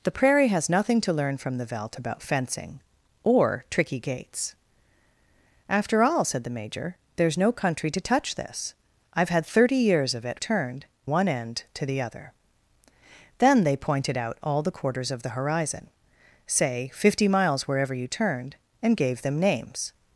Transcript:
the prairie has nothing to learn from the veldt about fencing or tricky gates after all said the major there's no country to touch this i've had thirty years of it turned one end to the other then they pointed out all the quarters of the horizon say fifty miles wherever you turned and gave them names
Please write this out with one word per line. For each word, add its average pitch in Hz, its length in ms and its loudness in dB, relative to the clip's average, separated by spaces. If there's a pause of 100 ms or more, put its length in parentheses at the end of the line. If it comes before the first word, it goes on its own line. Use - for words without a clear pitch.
the 180 80 0
prairie 277 360 4
has 185 220 0
nothing 214 320 2
to 185 120 0
learn 139 240 0
from 131 200 -6
the 123 80 -4
veldt 113 320 -8
about 123 260 -6
fencing 127 560 -4 (440)
or 131 460 4
tricky 143 300 -2
gates - 560 -8 (1120)
after 208 320 2
all 269 240 4
said 127 200 -2
the 120 60 -8
major 120 460 -8 (220)
there's 165 180 2
no 196 160 4
country 165 380 -2
to 185 100 -4
touch - 360 -2
this - 380 -10 (400)
i've 170 140 2
had 170 180 0
thirty 240 300 4
years 165 380 2
of 117 100 -8
it 123 160 -6
turned 139 500 -4 (200)
one 175 220 0
end 120 360 -4 (100)
to - 120 -6
the 135 160 -2
other - 320 -10 (1040)
then 254 240 6
they 139 140 2
pointed 139 420 -2
out 117 240 -6
all 151 220 0
the 180 100 -2
quarters 127 380 -4
of 120 100 -6
the 110 140 -8
horizon 147 540 -4 (580)
say 131 440 0
fifty 208 380 4
miles 185 360 2
wherever 135 280 0
you 123 120 -4
turned 135 500 -4 (260)
and 226 160 4
gave 127 240 0
them 143 180 -2
names - 540 -2 (220)